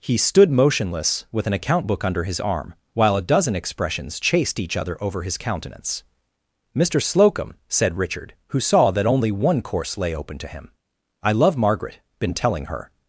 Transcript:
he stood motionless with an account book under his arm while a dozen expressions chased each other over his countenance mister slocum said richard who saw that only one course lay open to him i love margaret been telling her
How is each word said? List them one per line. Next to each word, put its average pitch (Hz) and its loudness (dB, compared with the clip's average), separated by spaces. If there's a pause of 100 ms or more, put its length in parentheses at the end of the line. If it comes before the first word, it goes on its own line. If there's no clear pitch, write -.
he 120 0
stood 190 6
motionless 123 0
with 110 -2
an 104 0
account 143 0
book 98 -2
under 87 0
his 90 -4
arm 85 -4 (200)
while 107 2
a 98 0
dozen 143 2
expressions 85 -6
chased - 0
each - -4
other 87 -4
over 95 -4
his 92 -6
countenance - -8 (720)
mister 160 2
slocum - 2 (140)
said 90 0
richard 85 -6 (120)
who 139 -2
saw 131 4
that 98 0
only 120 2
one 120 0
course - -6
lay 87 -2
open 76 -6
to 71 -10
him - -14 (500)
i 104 2
love 143 4
margaret 107 0 (180)
been 87 -2
telling 87 -2
her 60 -10 (180)